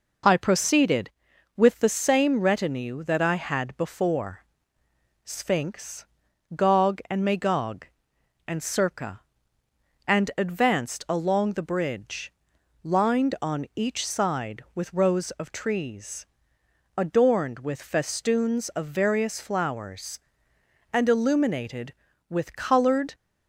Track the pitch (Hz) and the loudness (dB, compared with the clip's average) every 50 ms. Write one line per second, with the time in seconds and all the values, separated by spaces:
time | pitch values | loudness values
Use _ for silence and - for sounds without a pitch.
0 | _ _ _ _ - 202 185 175 - - 190 - - - 302 302 277 185 143 117 | _ _ _ _ 4 6 6 6 4 2 2 2 2 2 4 4 4 4 2 0
1 | 104 - _ _ _ _ _ _ _ _ _ - 214 240 - _ - 220 - - | -2 -6 _ _ _ _ _ _ _ _ _ 6 6 6 6 _ 0 0 0 0
2 | - - 269 269 277 285 277 233 185 190 202 - 196 160 135 127 123 120 123 143 | 0 2 4 4 4 2 2 2 2 2 2 2 -2 -4 -4 -4 -6 -6 -8 -8
3 | 165 156 160 160 165 170 175 175 - - 147 135 127 127 - - 165 - - - | -2 -2 0 2 2 2 0 -2 -2 -4 -2 -4 -4 -6 -6 -6 -6 -6 -2 -2
4 | 185 175 165 139 107 98 95 - _ _ _ _ _ _ _ _ _ _ _ _ | 0 0 0 -2 -4 -6 -12 -16 _ _ _ _ _ _ _ _ _ _ _ _
5 | _ _ _ _ _ - - - - - 185 160 143 - - - - - - - | _ _ _ _ _ -14 -14 -12 -2 -2 -2 0 0 -6 -8 -12 -16 -16 -16 -18
6 | - _ _ _ _ _ _ _ _ _ 170 - 190 190 196 190 190 196 196 - | -20 _ _ _ _ _ _ _ _ _ -2 2 4 6 6 6 6 4 2 -2
7 | - - 190 196 196 202 202 185 - 196 185 151 117 110 107 90 - _ _ _ | -8 -4 -2 0 0 0 0 0 0 0 0 0 -2 -4 -8 -10 -14 _ _ _
8 | _ _ _ _ _ _ _ _ _ - 165 160 - - - - 196 180 _ - | _ _ _ _ _ _ _ _ _ -8 -8 -6 -6 -4 0 0 0 0 _ -6
9 | 127 104 95 - _ _ _ _ _ _ _ _ _ _ _ _ _ _ _ _ | -10 -10 -12 -14 _ _ _ _ _ _ _ _ _ _ _ _ _ _ _ _
10 | _ - 202 202 202 - - - 196 180 180 - 247 254 208 147 120 - - - | _ 2 2 2 2 0 -2 -4 -4 -4 0 2 2 2 2 0 -2 -6 -10 -12
11 | - - 170 170 165 185 190 202 208 208 196 190 165 - 175 180 170 143 120 101 | -6 -4 -4 -2 0 2 2 2 0 0 -4 -6 -4 -2 -2 -2 -2 -2 -4 -8
12 | 107 - - - - - _ _ _ _ _ _ _ _ _ _ - 160 175 185 | -10 -14 -12 -12 -12 -14 _ _ _ _ _ _ _ _ _ _ -4 0 2 2
13 | 208 226 240 254 262 269 - - - 156 151 147 143 - _ - 214 254 - - | 4 4 2 2 0 0 -2 -2 -4 -4 -2 -4 -6 -6 _ -4 -4 -4 -4 -6
14 | - - - - 202 185 156 131 117 110 107 - - _ _ 180 175 - - 175 | -8 -6 -2 0 0 0 0 -2 -4 -6 -10 -12 -16 _ _ -8 -8 -4 0 2
15 | 190 190 180 180 180 - - - 165 - - - - 220 214 196 156 127 107 101 | 2 2 2 0 -4 -6 -10 -12 -12 -12 -12 -6 -4 -4 -2 -2 -4 -8 -10 -12
16 | 101 - - - - _ _ _ _ _ _ _ _ _ _ _ _ _ _ - | -14 -14 -16 -16 -16 _ _ _ _ _ _ _ _ _ _ _ _ _ _ -4
17 | 185 160 - 233 240 254 240 196 151 131 117 120 123 147 143 - - - - 156 | -4 0 2 4 4 4 4 2 -2 -4 -8 -8 -8 -8 -8 -8 -8 -2 -2 -2
18 | 143 - - - _ 233 226 226 233 226 233 240 - - - - 160 151 147 185 | -2 -2 -8 -4 _ 0 0 2 0 0 -2 -2 -4 -6 -6 -8 -8 -4 -2 0
19 | 196 208 214 214 220 220 - - - - 202 185 170 151 127 113 107 98 95 92 | 0 2 2 0 -2 -4 -6 -10 -8 -4 -2 -2 -2 -2 -4 -6 -10 -12 -12 -14
20 | - - - - _ _ _ _ _ _ _ _ _ _ _ _ _ _ - 240 | -14 -14 -16 -16 _ _ _ _ _ _ _ _ _ _ _ _ _ _ 0 2
21 | 240 233 233 226 226 262 294 294 294 247 170 127 120 117 - 123 120 135 _ _ | 4 4 4 4 4 2 2 4 2 2 0 -2 -4 -6 -8 -8 -10 -10 _ _
22 | _ _ _ _ _ _ 170 175 160 - - - - - 262 254 247 254 262 269 | _ _ _ _ _ _ -4 -4 -4 -4 -10 -10 0 4 4 4 6 4 2 2
23 | 277 285 - _ _ _ _ _ _ | 0 -4 -10 _ _ _ _ _ _